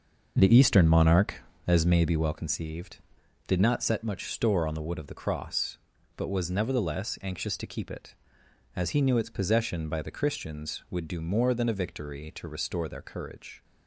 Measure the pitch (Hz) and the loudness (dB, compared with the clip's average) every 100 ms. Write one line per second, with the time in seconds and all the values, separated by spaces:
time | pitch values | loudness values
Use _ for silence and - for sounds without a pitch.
0 | _ _ _ - 95 120 139 101 82 82 | _ _ _ 4 8 8 8 6 6 6
1 | 82 87 104 - - _ - 87 85 85 | 6 6 4 -6 -20 _ 0 2 4 4
2 | 82 80 80 76 85 - 80 80 87 - | 4 0 -2 -4 -6 -6 -6 -8 -10 -18
3 | _ _ _ _ - 90 110 123 - 110 | _ _ _ _ -2 2 2 2 -2 -2
4 | 113 95 - - 113 95 78 78 80 80 | -2 -6 -8 -2 0 2 0 -2 -4 -6
5 | 73 73 - 82 80 - - - _ _ | -8 -8 -4 -4 -6 -6 -8 -10 _ _
6 | _ - - 95 87 92 113 131 87 80 | _ -8 -2 -2 -2 -2 0 0 0 -2
7 | 107 - 95 90 104 - 107 - - - | -6 -8 -8 -6 -6 -6 -8 -8 -8 -10
8 | - _ _ _ _ _ _ - 90 147 | -14 _ _ _ _ _ _ -6 -2 2
9 | 135 120 110 - 90 107 - 85 78 78 | 2 2 0 -4 2 2 0 -4 -4 -4
10 | 78 - 147 - 80 76 78 - _ 90 | -6 -2 -2 -2 -10 -10 -10 -12 _ -6
11 | 82 87 82 101 127 120 120 98 87 - | -4 -6 -2 0 0 0 -2 -2 -4 -6
12 | 73 71 78 - 82 76 - 87 80 69 | -10 -8 -10 -10 -10 -8 -6 -4 -4 -8
13 | - 92 73 - - - _ _ | -10 -10 -10 -12 -18 -20 _ _